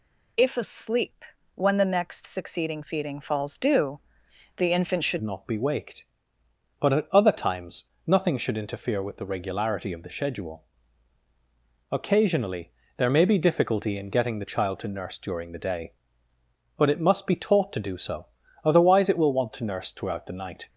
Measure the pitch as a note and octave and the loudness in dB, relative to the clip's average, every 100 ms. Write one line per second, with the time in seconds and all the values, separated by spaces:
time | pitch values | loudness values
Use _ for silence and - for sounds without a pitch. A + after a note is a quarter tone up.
0 | _ _ _ - B3+ - F#3 - - A#3+ | _ _ _ 0 2 2 -2 -2 -2 -2
1 | - _ - _ _ - F#3+ G3 F#3+ F3+ | -2 _ -20 _ _ 0 2 4 2 0
2 | F3 - - - - - D#3+ D#3 D3 D#3 | -2 -6 -4 -4 -4 -4 -4 -6 -6 -6
3 | C#3+ C#3+ - D3 C#3+ - C#4 C4+ C#3+ D3 | -6 -10 -4 -2 -2 0 2 2 0 -6
4 | _ _ _ _ _ - F3+ F3 F3 F3+ | _ _ _ _ _ -2 0 2 0 -2
5 | D3 F3 G#2+ G2 - A2 C3 B2+ - - | -2 -2 -4 -6 -6 -2 -2 -2 -8 -20
6 | _ _ _ _ _ _ _ _ C#3+ C3+ | _ _ _ _ _ _ _ _ 2 2
7 | - G3 G#3+ - G2 F#2 F2 - _ _ | 4 4 4 2 -4 -4 -8 -14 _ _
8 | - F#3 F#3 C3 - A2 G#2 - - G#2 | 0 0 2 -2 -2 -4 -6 -6 -4 -2
9 | G2 - F#2+ F#2+ F2+ F#2 A2 G#2 G#2 E2+ | -4 -8 -6 -4 -4 -2 -2 -2 -4 -8
10 | E2+ - C#3+ A#2 E2+ D#2+ _ _ _ _ | -10 -6 -6 -4 -10 -12 _ _ _ _
11 | _ _ _ _ _ _ _ _ _ C3+ | _ _ _ _ _ _ _ _ _ -6
12 | - G#3 G#3+ D3+ G2+ F2+ E2+ _ _ - | 2 2 2 0 -2 -6 -10 _ _ -2
13 | B2+ C#3+ F#3 G3+ C#3 - B2 G#2+ A2 G2+ | 2 4 4 4 2 0 0 0 -2 -4
14 | G2 B2 A#2+ G#2+ G2+ - G2+ F#2+ G#2 G2+ | -2 -2 0 -4 -6 -2 -2 -2 -6 -6
15 | F#2 - - F2 E2+ E2+ F#2+ F2 E2 _ | -8 -8 -6 -6 -6 -8 -6 -6 -8 _
16 | _ _ _ _ _ _ _ - D3 D3 | _ _ _ _ _ _ _ 4 4 6
17 | E3 F#3+ - F3 - G3+ G3 - G2+ F#2 | 4 2 2 -2 4 4 4 -4 -4 -4
18 | - D#2+ - _ _ _ D#3 D#3+ F3 F#3+ | -4 -6 -10 _ _ _ 4 6 8 6
19 | G3 E3+ D#3 C3 A#2+ - A2 F#2+ - - | 4 2 2 2 -2 -4 -4 -4 -6 -6
20 | F#2+ F2 - F#2+ F#2 E2+ - | -6 -6 -8 -10 -10 -12 -18